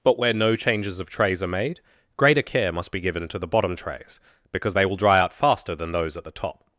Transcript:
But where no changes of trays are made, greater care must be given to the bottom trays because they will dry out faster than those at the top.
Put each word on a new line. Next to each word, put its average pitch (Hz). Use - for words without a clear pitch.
But 127
where 120
no 110
changes 101
of 92
trays 95
are 92
made, 101
greater 143
care 104
must 85
be 95
given 85
to 95
the 87
bottom 90
trays -
because 92
they 98
will 98
dry 98
out 92
faster 123
than 82
those 82
at 85
the 80
top. -